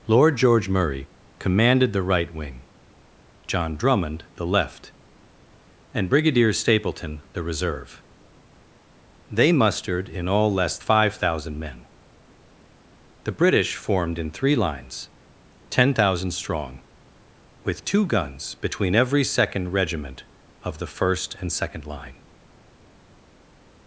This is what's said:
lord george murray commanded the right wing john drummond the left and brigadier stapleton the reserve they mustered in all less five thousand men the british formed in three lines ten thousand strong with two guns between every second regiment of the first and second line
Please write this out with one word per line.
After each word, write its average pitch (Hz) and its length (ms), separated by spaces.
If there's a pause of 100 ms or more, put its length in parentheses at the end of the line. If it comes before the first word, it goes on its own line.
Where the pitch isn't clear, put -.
lord 135 280
george 117 320
murray 80 420 (280)
commanded 117 560
the 98 80
right 87 320
wing 69 300 (840)
john 82 260
drummond 85 500 (120)
the 87 80
left 87 480 (1000)
and 98 160
brigadier 127 420
stapleton 82 720 (100)
the 90 100
reserve 80 640 (1300)
they 117 200
mustered 95 600
in 90 180
all 104 240
less 90 280
five 107 340
thousand 78 460
men 73 260 (1400)
the 110 60
british 127 440
formed 87 420
in 80 140
three 143 240
lines 76 540 (600)
ten 131 240
thousand 95 380
strong 71 500 (840)
with - 220
two 202 220
guns 73 480
between 95 400
every 127 280
second 98 480
regiment 82 520 (400)
of 80 160
the 82 80
first - 520
and 87 140
second 82 320
line 71 380 (1600)